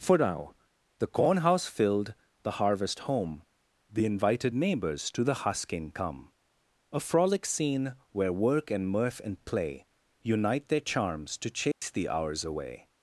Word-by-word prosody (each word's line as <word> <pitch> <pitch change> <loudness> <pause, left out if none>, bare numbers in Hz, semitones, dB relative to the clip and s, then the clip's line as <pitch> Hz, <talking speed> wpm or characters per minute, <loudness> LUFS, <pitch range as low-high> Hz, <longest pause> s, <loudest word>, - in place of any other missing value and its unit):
For 185 -1 +7
now, 85 - 0 0.4
the - - +1
corn 185 - +4
house 175 +1 +5
filled, 105 0 +1 0.3
the - - -4
harvest 100 -1 +1
home, 85 - -2 0.5
The 110 0 +2
invited 110 +4 +2
neighbors 130 - 0
to - - 0
the - - +1
husking 80 -3 -2
come; 80 -8 -6 0.6
A - - -1
frolic 190 +4 +3
scene, 135 -3 0 0.2
where 95 -2 +1
work 120 +12 +2
and 95 -2 -1
mirth 120 +6 0
and 100 -5 -8
play 70 - -4 0.3
Unite 115 +5 +1
their 155 - +4
charms 80 - -2
to - - -4
chase - - -1
the - - -2
hours 80 0 -2
away. 75 -6 -7
105 Hz, 150 wpm, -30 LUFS, 85-135 Hz, 0.6 s, For